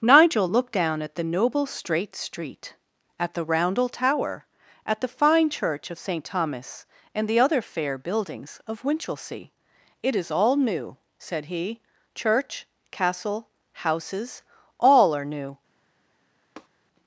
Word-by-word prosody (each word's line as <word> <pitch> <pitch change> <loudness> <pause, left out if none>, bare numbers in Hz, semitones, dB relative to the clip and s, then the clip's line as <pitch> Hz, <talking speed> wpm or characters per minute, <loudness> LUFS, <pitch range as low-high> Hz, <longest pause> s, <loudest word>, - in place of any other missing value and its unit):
Nigel 250 - +8
looked 245 +7 +1
down 160 -6 0
at 150 0 -9
the 170 - -2
noble 240 - +1
straight 175 -5 -3
street, - - -8 0.4
at 175 0 -3
the 170 - -2
Roundel 175 +10 +1
Tower, 260 +4 -1 0.4
at 215 0 -1
the 255 - -1
fine 310 +4 +5
church 160 - -3
of 170 - -8
Saint 170 -5 -4
Thomas, 150 -10 -4 0.3
and 215 0 -2
the 230 +2 +4
other 270 0 +4
fair 145 -9 -4
buildings 195 +9 -5
of 220 +2 -8
Winchelsea. 305 +3 -4 0.5
"It 265 - 0
is 175 - -2
all 230 +7 +4
new," 225 - -1 0.2
said 155 -4 -6
he 180 +7 -5 0.3
"church, 235 +4 0 0.3
castle, 205 +4 -2 0.2
houses, 180 +8 -4 0.4
all 260 - +8
are 145 -1 -3
new." 140 -1 -7
200 Hz, 135 wpm, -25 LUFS, 165-250 Hz, 0.5 s, Nigel